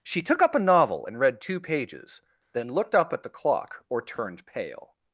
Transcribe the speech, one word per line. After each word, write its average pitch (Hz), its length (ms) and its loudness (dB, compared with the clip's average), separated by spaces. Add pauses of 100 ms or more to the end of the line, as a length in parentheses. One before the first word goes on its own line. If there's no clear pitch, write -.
She - 180 -4
took 311 200 0
up 339 140 4
a 277 40 4
novel 165 480 4
and 117 140 -12
read 127 200 2
two 185 200 -6
pages, 147 600 -8 (320)
then 120 140 -4
looked 151 280 0
up 165 180 4
at 131 100 -10
the - 60 -14
clock - 600 -4
or 117 120 -2
turned 92 440 -10
pale. - 500 -12 (180)